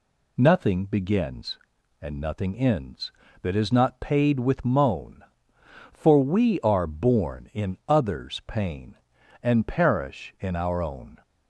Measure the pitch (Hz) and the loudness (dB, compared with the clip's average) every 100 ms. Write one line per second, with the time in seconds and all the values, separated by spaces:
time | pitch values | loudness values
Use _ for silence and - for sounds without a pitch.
0 | _ _ _ - 135 185 - 92 98 107 | _ _ _ 2 4 4 2 -2 -2 -4
1 | 92 104 71 60 - - _ _ _ _ | 0 -2 -2 -8 -14 -16 _ _ _ _
2 | 78 73 78 78 95 110 131 90 65 64 | -10 -6 -6 -4 -6 0 0 0 -4 -14
3 | - _ _ _ 90 101 101 123 127 _ | -16 _ _ _ -4 -2 2 2 2 _
4 | - 143 147 139 120 131 120 131 139 82 | -2 0 2 2 0 -2 0 2 2 0
5 | - - - _ _ _ _ - - _ | -8 -20 -20 _ _ _ _ -20 -20 _
6 | 160 147 131 190 240 185 110 98 85 78 | 6 6 4 2 2 2 2 2 0 0
7 | 123 120 76 64 62 107 98 92 - 156 | 2 2 0 -6 -10 -6 -6 -8 0 2
8 | 113 73 64 - - 113 95 71 64 - | 2 -6 -8 -14 -8 -4 -4 -6 -14 -20
9 | _ _ _ - 123 117 107 - 165 95 | _ _ _ -6 0 0 0 2 2 2
10 | 69 - - _ 95 87 87 87 80 67 | -4 -12 -20 _ -6 -2 -2 -2 -4 -8
11 | 58 - _ _ | -16 -20 _ _